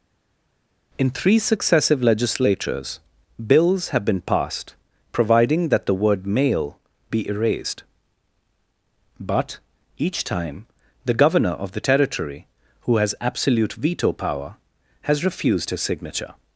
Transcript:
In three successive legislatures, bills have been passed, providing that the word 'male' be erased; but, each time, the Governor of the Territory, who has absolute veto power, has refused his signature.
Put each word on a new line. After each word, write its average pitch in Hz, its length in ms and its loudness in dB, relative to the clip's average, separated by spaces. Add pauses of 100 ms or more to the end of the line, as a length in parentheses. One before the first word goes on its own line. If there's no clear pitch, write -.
(1000)
In 131 100 2
three 202 300 2
successive 156 640 2
legislatures, 104 960 0 (460)
bills 170 420 4
have 113 160 -2
been 95 160 0
passed, - 540 -4 (380)
providing 120 560 4
that 117 180 0
the 98 80 2
word 98 320 0
'male' 98 540 -2 (300)
be 113 180 -2
erased; 104 560 -4 (1400)
but, 98 400 -4 (380)
each - 260 -4
time, 85 420 -6 (380)
the 120 100 0
Governor 139 380 4
of 95 200 -6
the 107 80 -6
Territory, 131 680 -2 (340)
who 120 160 0
has 107 240 0
absolute 120 540 0
veto 117 400 -2
power, 76 420 -6 (460)
has 151 240 -2
refused 117 460 0
his 90 120 -4
signature. - 520 -8 (200)